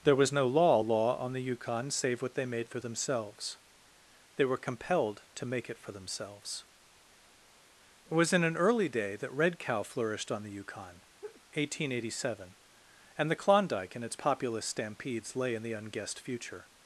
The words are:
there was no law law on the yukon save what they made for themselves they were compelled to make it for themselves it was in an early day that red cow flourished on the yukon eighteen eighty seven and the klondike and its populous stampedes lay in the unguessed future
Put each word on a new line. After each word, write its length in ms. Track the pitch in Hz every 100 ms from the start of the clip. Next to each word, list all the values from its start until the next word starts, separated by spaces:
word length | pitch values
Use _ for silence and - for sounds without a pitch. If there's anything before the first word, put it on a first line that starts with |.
there 120 | 151
was 180 | 135 135
no 140 | 143 127
law 320 | 143 170 113
law 400 | 110 110 113 -
on 160 | 127
the 100 | 127
yukon 480 | 127 120 - 117 139
save 320 | - 131 120
what 120 | 127
they 100 | -
made 240 | 127 117 117
for 100 | 123
themselves 800 | 117 113 - 127 104 107 - - - - - - - - - -
they 100 | 135
were 120 | 127
compelled 680 | - 120 - 180 110 101 -
to 120 | - 123
make 260 | 123 -
it 80 | 113
for 120 | -
themselves 760 | 101 95 - 101 101 - - - - - - - - - - - - - - - - -
it 40 |
was 180 | 160 165
in 120 | 180
an 140 | 165 165
early 300 | 185 240 170
day 280 | 117 101 104
that 180 | 135
red 240 | 131 170 170
cow 240 | - 113
flourished 500 | 101 - 110 104 -
on 120 | 107
the 80 | 104
yukon 500 | 101 98 - 92 87 - - 427 - -
eighteen 380 | 156 147 - 147
eighty 320 | 123 113 -
seven 320 | 131 101 92 - - - - - - -
and 140 | 156
the 40 | 165
klondike 600 | - 202 180 107 92 123
and 80 |
its 120 | 117
populous 520 | - 147 131 127 113
stampedes 720 | - - 110 107 143 113 - 131
lay 180 | 127
in 80 | 113
the 100 | 113
unguessed 460 | 107 107 107 101 -
future 480 | - 120 - 92 - _